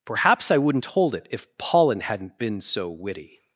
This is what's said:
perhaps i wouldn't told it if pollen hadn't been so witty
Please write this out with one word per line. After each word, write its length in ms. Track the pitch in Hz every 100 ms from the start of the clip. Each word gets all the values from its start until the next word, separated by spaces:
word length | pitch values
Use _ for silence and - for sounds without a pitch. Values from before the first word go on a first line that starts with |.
perhaps 440 | - 107 175 240 -
i 80 | 156
wouldn't 240 | 147 135
told 340 | - - 170
it 140 | 95 _
if 160 | - _ -
pollen 440 | - 175 156 101
hadn't 380 | - 104 95 _
been 220 | 117 101
so 280 | - 107 90
witty 520 | 82 98 80 76 _ _